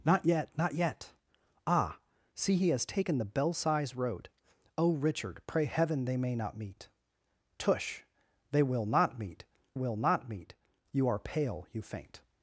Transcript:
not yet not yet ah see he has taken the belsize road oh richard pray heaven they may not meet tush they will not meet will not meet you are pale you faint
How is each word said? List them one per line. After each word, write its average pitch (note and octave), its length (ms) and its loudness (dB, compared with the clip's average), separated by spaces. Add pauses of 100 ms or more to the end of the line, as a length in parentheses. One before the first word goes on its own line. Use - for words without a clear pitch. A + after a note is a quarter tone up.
not F3+ 220 4
yet D#3+ 320 2
not D#3+ 160 0
yet E3 400 -2 (540)
ah D3+ 320 0 (340)
see - 220 2
he F3+ 140 4
has B2+ 160 0
taken F#3 320 0
the A2+ 60 0
belsize D3 720 0
road A#2+ 340 -4 (500)
oh E3+ 140 4
richard C#3+ 540 -2
pray D#3 200 0
heaven D3+ 380 0
they B2+ 120 0
may B2+ 180 0
not A2+ 220 -4
meet G#2 320 -10 (720)
tush - 440 0 (500)
they D3 100 4
will B2+ 240 0
not C3+ 320 2
meet F#2+ 260 -10 (280)
will B2+ 240 -2
not C#3 320 0
meet G2 260 -10 (380)
you C3 160 2
are G#2 100 0
pale A2 540 -4
you A2 100 -6
faint - 400 -12 (200)